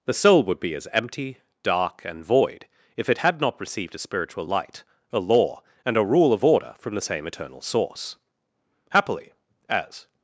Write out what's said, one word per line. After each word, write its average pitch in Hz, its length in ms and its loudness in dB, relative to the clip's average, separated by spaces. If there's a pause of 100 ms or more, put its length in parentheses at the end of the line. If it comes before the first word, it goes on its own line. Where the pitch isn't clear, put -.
The 127 80 -2
soul 190 300 6
would 90 160 -2
be 85 140 -6
as 71 200 -10
empty, 127 440 -4 (260)
dark, 90 400 0
and 82 220 -12
void 110 400 2 (320)
if 120 120 -4
it 123 100 2
had 165 200 0
not 139 200 -2
received 95 340 -8
a 80 60 -14
spiritual 87 460 -6
light, 90 400 -6 (280)
a 117 80 -2
law, 95 420 2 (220)
and 117 140 0
a 104 80 2
rule 139 260 4
of 107 120 0
order 135 340 2
from 104 180 -10
the 98 60 -4
same 80 260 -6
Eternal 65 340 -12
Source. - 540 -4 (760)
Happily, - 420 -2 (340)
as - 420 -6 (140)